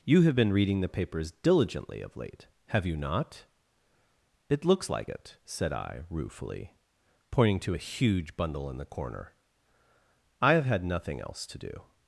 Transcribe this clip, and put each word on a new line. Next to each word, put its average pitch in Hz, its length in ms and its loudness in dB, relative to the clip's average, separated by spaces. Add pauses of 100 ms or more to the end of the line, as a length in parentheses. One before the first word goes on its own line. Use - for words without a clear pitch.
You 170 200 8
have 160 120 6
been 113 160 4
reading 98 300 4
the 90 80 -2
papers 82 420 -4
diligently 110 680 0
of 50 160 -14
late, 50 300 -12 (200)
have 98 180 0
you 82 120 -2
not?” 73 480 -6 (1040)
“It 147 160 -2
looks 185 240 2
like - 220 -4
it,” - 360 -14
said - 280 -2
I, 50 380 -8
ruefully, 50 640 -8 (560)
pointing 104 300 4
to 92 140 -4
a 85 60 -2
huge 92 580 0
bundle 73 340 -4
in 65 80 -8
the 71 80 -10
corner. 55 480 -10 (1080)
“I 139 120 6
have 156 120 2
had 104 180 0
nothing 85 360 -4
else - 260 -12
to - 120 -16
do. - 260 -12 (240)